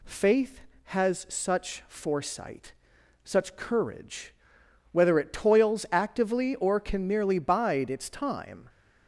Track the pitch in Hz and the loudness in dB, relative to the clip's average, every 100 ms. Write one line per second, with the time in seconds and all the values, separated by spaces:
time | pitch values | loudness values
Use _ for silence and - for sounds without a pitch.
0 | - - 196 262 254 - - - - 190 | -16 0 4 4 0 -8 -20 -20 -8 0
1 | 190 175 - - - 185 - - - - | 0 -2 -8 -8 -2 -4 -4 -14 -16 -10
2 | 160 147 139 - 92 - - _ _ _ | -4 -4 -4 -12 -14 -16 -20 _ _ _
3 | _ _ - 190 190 - - 233 135 - | _ _ -2 0 0 -14 -2 -2 -2 -6
4 | - - - _ _ _ _ _ _ 170 | -14 -16 -16 _ _ _ _ _ _ 4
5 | 175 156 147 - 214 220 214 214 - 175 | 6 4 2 0 4 6 6 0 0 0
6 | 208 - 214 240 254 269 185 202 202 196 | 0 -2 0 0 -2 0 0 0 -2 -4
7 | 185 214 202 185 139 190 226 143 123 131 | -2 -2 0 0 2 0 2 0 -2 -6
8 | - - 285 120 87 95 123 _ _ _ | -10 -6 -6 -6 -10 -16 -20 _ _ _